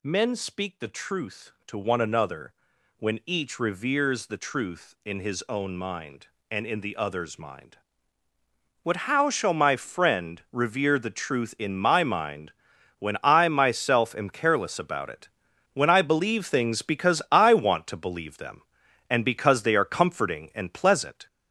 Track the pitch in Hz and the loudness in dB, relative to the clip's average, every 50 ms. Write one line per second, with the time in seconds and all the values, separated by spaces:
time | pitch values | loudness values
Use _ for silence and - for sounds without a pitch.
0 | _ 139 170 196 226 240 247 226 - - _ - 202 196 _ _ 123 101 - - | _ -2 0 0 0 0 -2 -6 -8 -10 _ -6 -6 -6 _ _ -12 -10 -10 -12
1 | - - 196 185 139 95 - - - - _ _ _ - - 104 95 110 120 120 | -8 -6 -6 -6 -6 -8 -12 -16 -20 -20 _ _ _ -12 -10 -6 0 0 2 2
2 | 113 107 110 117 110 90 85 78 67 - _ _ _ _ _ _ _ _ _ _ | 2 2 2 0 0 0 -4 -10 -12 -18 _ _ _ _ _ _ _ _ _ _
3 | 110 110 110 110 _ - 180 170 147 120 - - 123 107 98 90 110 127 135 143 | -4 -2 -2 -4 _ -6 -4 -4 -4 -6 -6 -4 -4 -4 -4 -4 -4 -2 -2 0
4 | 143 135 131 113 - _ 104 95 - - - 143 113 90 85 80 - - _ _ | 0 0 -2 -4 -6 _ -12 -10 -10 -8 -6 -4 -4 -4 -6 -12 -16 -20 _ _
5 | _ 104 101 98 92 104 95 87 - - 117 101 98 95 90 90 92 95 90 85 | _ -8 -8 -6 -4 -6 -6 -6 -8 -6 -6 -6 -6 -6 -6 -8 -6 -8 -8 -10
6 | 80 73 69 73 - _ _ _ _ _ 110 104 113 110 110 107 98 104 - - | -12 -14 -18 -20 -20 _ _ _ _ _ -8 -6 -6 -4 -6 -6 -6 -8 -6 -4
7 | 107 101 92 92 85 73 - - 78 71 67 69 - _ - _ _ _ _ _ | -4 -4 -4 -6 -8 -8 -12 -16 -16 -16 -16 -18 -20 _ -20 _ _ _ _ _
8 | _ _ _ _ _ _ _ _ _ _ _ _ _ _ _ _ _ 170 170 175 | _ _ _ _ _ _ _ _ _ _ _ _ _ _ _ _ _ -4 -4 -2
9 | - 254 294 277 285 294 - - - 196 170 156 147 143 135 - - - - 180 | -2 0 2 2 2 2 0 0 0 0 4 4 4 4 4 2 -4 -10 -2 2
10 | 180 160 113 92 87 82 85 - _ _ - 123 120 113 107 131 139 143 143 135 | 2 4 4 2 -2 -8 -12 -14 _ _ -4 -4 -4 -2 -2 0 2 2 2 2
11 | 113 113 - - - - 139 123 117 110 - - 107 98 95 95 98 120 156 180 | 0 -6 -8 -8 -6 -4 -2 -2 -2 -4 -6 -8 -6 -4 -4 0 2 4 4 4
12 | 170 127 95 82 78 76 73 76 76 73 _ _ _ _ _ _ _ _ _ _ | 2 0 -2 -4 -4 -6 -10 -12 -16 -20 _ _ _ _ _ _ _ _ _ _
13 | 101 104 104 - - 143 151 165 175 165 151 139 135 127 117 - - - 135 120 | -4 -4 -4 2 4 6 6 6 6 4 4 4 2 2 2 0 0 2 4 4
14 | 117 - - - 104 95 - - - 165 165 123 92 82 - - 85 - 78 71 | 4 2 -2 -8 -8 -8 -8 -2 0 2 2 2 -2 -6 -8 -10 -8 -8 -8 -8
15 | 69 71 - _ - - _ _ _ _ _ _ _ _ _ 135 143 160 175 190 | -8 -10 -14 _ -20 -20 _ _ _ _ _ _ _ _ _ 0 4 6 6 6
16 | 175 143 160 156 180 214 226 220 180 - - 131 117 117 113 - - - 160 - | 6 4 2 0 2 0 -2 -2 -2 0 0 0 2 0 -2 -4 -2 -4 -4 0
17 | - 180 175 147 - _ 147 175 214 233 233 180 107 101 90 80 - - - 87 | 2 0 0 0 0 _ 6 6 8 8 6 6 4 2 0 0 -2 -10 -12 -8
18 | 80 92 87 85 80 76 69 - 76 - 50 - _ _ _ _ _ _ _ _ | -6 -6 -6 -6 -10 -12 -14 -14 -14 -14 -14 -16 _ _ _ _ _ _ _ _
19 | _ _ 123 120 110 127 117 - - 147 135 117 107 117 107 101 98 - - - | _ _ -2 0 0 0 -2 4 6 6 6 6 4 4 4 4 2 0 2 2
20 | 175 180 - - 110 87 82 76 78 - _ 110 95 87 - - - 185 202 151 | 2 2 2 -2 -2 -2 -2 -8 -8 -12 _ -8 -8 -8 -8 2 4 4 4 4
21 | - 69 - _ - _ _ _ _ _ | 0 -10 -14 _ -20 _ _ _ _ _